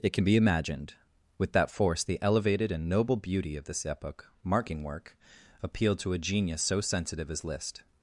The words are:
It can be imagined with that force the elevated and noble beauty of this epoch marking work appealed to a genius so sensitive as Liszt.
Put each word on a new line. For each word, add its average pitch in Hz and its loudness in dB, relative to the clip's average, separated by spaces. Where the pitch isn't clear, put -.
It 107 0
can 104 2
be 98 6
imagined 80 2
with - -2
that 90 4
force 85 0
the 90 -4
elevated 104 2
and 82 -2
noble 113 2
beauty 92 -2
of 73 -10
this - -8
epoch 73 -8
marking 90 -2
work 73 -10
appealed 104 2
to 92 -2
a 90 0
genius 90 0
so 98 0
sensitive 82 -4
as 78 -6
Liszt. - -8